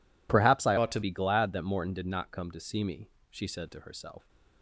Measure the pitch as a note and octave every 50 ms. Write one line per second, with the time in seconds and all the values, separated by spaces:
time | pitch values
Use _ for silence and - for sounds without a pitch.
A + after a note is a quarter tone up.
0 | _ _ _ _ _ - - G#2+ G#2 B2 C3+ - - B2 G2+ G#2+ A#2 A2+ - A2+
1 | G#2 G2 F2 - F#2+ F#2+ G2+ A2 A2+ G2+ E2+ F#2 D#2+ F#2+ G2 G2 F#2+ F#2 F#2+ F#2
2 | F2+ F#2 F#2+ F#2 - - - - F2 F2 - - - - - G#2+ G#2 F#2+ E2 D#2
3 | - - _ _ _ _ - - G#2 F#2+ - F2 E2+ - - - - - - -
4 | - E2 - - _ _ _ _ _ _ _ _